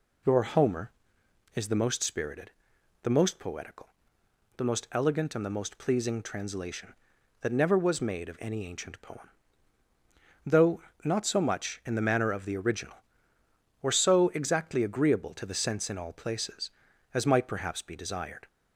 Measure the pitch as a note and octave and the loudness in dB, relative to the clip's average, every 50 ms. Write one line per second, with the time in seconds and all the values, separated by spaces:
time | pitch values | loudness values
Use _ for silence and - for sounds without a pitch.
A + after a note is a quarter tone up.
0 | _ _ _ _ _ C#3 C3 B2+ A2+ - - D#3+ D3+ A2+ F2+ D#2+ G2+ - _ _ | _ _ _ _ _ 4 4 4 2 2 4 4 4 4 2 -2 -8 -10 _ _
1 | _ _ _ _ _ _ _ _ _ _ _ A#2+ G#2+ G2+ A2 G#2+ A2 B2 - - | _ _ _ _ _ _ _ _ _ _ _ -8 -4 -2 0 0 0 -2 -2 -4
2 | - - _ F2 D#2 D2 C#2 - - - _ _ _ _ _ _ _ _ _ _ | -4 -6 _ -6 -8 -8 -8 -14 -18 -20 _ _ _ _ _ _ _ _ _ _
3 | - A#2+ A#2+ C#3+ F3+ F#3 - _ - G2 D#2 D2+ D2 - - - - _ _ _ | -2 2 4 4 4 2 0 _ -8 -8 -8 -8 -12 -14 -16 -20 -20 _ _ _
4 | _ _ _ _ _ _ _ _ _ _ _ - B2+ B2 A#2 A2 - _ - A#2+ | _ _ _ _ _ _ _ _ _ _ _ -4 -2 -2 -2 -2 -4 _ -2 2
5 | C3+ D3+ C#3+ D3+ D#3+ D3+ - A2+ G#2 G2+ G2+ G#2 G2+ - - _ - - B2+ B2 | 2 2 2 2 -4 -2 -4 -4 -4 -2 -2 -4 -4 -6 -10 _ -2 0 0 2
6 | A#2 A#2+ A#2 A2+ - - - G#2 G2+ G2+ G2+ F#2+ F2+ F2 E2+ - - - - _ | 2 0 -2 -4 -6 -8 -8 -6 -6 -6 -6 -6 -6 -6 -8 -10 -14 -16 -20 _
7 | _ _ _ _ _ _ _ _ - A#2 A#2 C3 D3 E3+ G3+ F#3+ F3 F3 E3 - | _ _ _ _ _ _ _ _ -4 -2 2 2 4 4 4 4 4 2 0 2
8 | B2+ A2 F#2+ E2+ F2 F2 F2 - - A2 A2 A2 G2 F2 F2 E2 - - F#2 - | -2 -2 -2 -4 -6 -10 -12 -10 -8 -6 -6 -6 -6 -8 -10 -10 -12 -12 -14 -16
9 | - - - - - _ _ _ _ _ _ _ _ _ _ _ _ _ _ _ | -16 -18 -18 -18 -18 _ _ _ _ _ _ _ _ _ _ _ _ _ _ _
10 | _ _ _ _ _ _ _ _ _ C#3+ D3+ D#3+ E3 E3+ - - - - _ _ | _ _ _ _ _ _ _ _ _ 4 6 8 8 6 4 -2 -12 -20 _ _
11 | - D3+ F3 G#3+ G#3 - - G#3 E3+ A#2+ F#2+ F2 - - - - _ B2+ A#2 A2 | -2 -2 -2 0 0 0 0 2 2 2 0 -2 -4 -10 -10 -10 _ -4 -2 0
12 | G#2+ G#2+ A2 A#2 A2+ A2 G2 G2+ F#2+ G2+ G2 F#2+ F#2+ A#2 A#2 - - - - - | 2 2 2 2 2 0 -2 -4 -4 -6 -6 -2 0 -2 -2 -2 -8 -14 -18 -20
13 | _ _ _ _ _ _ _ _ _ _ _ _ _ _ _ _ - C3+ - - | _ _ _ _ _ _ _ _ _ _ _ _ _ _ _ _ -4 0 0 2
14 | - F#3+ F#3 F3+ F3+ F3 - D#3 D3 - E3+ D#3+ D#3+ _ - C3 A#2 G#2 G#2 B2 | 4 6 6 6 6 4 2 -2 -2 0 0 -2 -2 _ 0 0 0 0 2 2
15 | D3+ D#3 B2+ F#2 - - D#2 - - F#2+ F#2+ - - B2 G#2+ G2+ - - G#2 F#2 | 4 4 4 2 0 -10 -10 -10 -10 -6 -4 -2 -2 -2 -2 -4 -4 -6 -6 -8
16 | F2 E2+ - - - A#2+ A2+ A2 - - - - - - _ _ _ _ _ _ | -8 -10 -12 -8 -6 -4 -4 -4 -6 -8 -8 -12 -12 -12 _ _ _ _ _ _
17 | _ _ - B2+ - C#3+ C3+ B2+ - - G#2+ F#2 - F2+ - - - - E2 - | _ _ -4 0 4 6 4 4 4 0 -8 -6 -6 -6 -8 -8 -12 -12 -14 -12
18 | F2 G2 G2 F2+ E2 D#2 - - - _ _ _ _ _ _ | -8 -6 -6 -6 -6 -8 -10 -16 -18 _ _ _ _ _ _